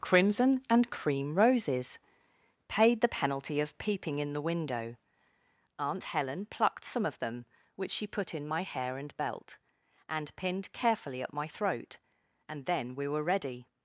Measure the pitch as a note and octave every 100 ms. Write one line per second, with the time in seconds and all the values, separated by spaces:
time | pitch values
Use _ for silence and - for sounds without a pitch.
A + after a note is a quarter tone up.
0 | - F3+ G3 G#3 C4 C4 - A#3 A#3+ -
1 | D3+ C#3 C#3 D#3+ A#3 B3+ D3+ B2+ B2 -
2 | _ _ _ _ _ _ - - A3+ A3+
3 | A#3+ - C#3 C#3 - D3 D3+ _ - G3
4 | - C#3+ D3 D3 D3+ E3+ D3+ A#2+ A#2 B2
5 | _ _ _ _ _ _ _ - C#3+ F3
6 | - D#3+ C3+ D3 G#3+ - A3 - - B3
7 | F3+ - A#2+ A#2+ A#2+ _ _ - F#3+ -
8 | G#3 - F#3 D#3 D3+ D#3+ F#3+ C3+ B2+ C3
9 | C#3+ - C#3 - - - _ _ _ _
10 | - D#3 D3 - F#3 F#3 F#3+ - A#3 A3
11 | D3 B2+ C3 D3 D3+ - G#3 B2 - -
12 | _ _ _ _ - D3+ C3 E3 B2 B2+
13 | C#3+ D3+ D#3 F#3+ C3+ B2 A#2+ _